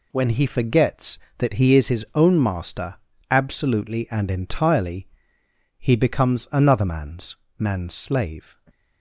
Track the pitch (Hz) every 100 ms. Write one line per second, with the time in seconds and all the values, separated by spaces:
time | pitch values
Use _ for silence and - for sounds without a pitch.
0 | _ 131 127 110 143 - 117 156 131 -
1 | - - - - 123 107 131 135 120 117
2 | 95 151 170 175 113 87 - - 87 -
3 | _ _ _ 135 135 - 143 107 107 113
4 | 113 110 98 92 92 - 160 147 90 90
5 | - _ _ _ _ _ _ _ - 120
6 | 127 - 127 120 - 143 143 123 95 80
7 | 73 85 - - _ _ 107 95 87 -
8 | - 139 92 80 - _ _ _ _ _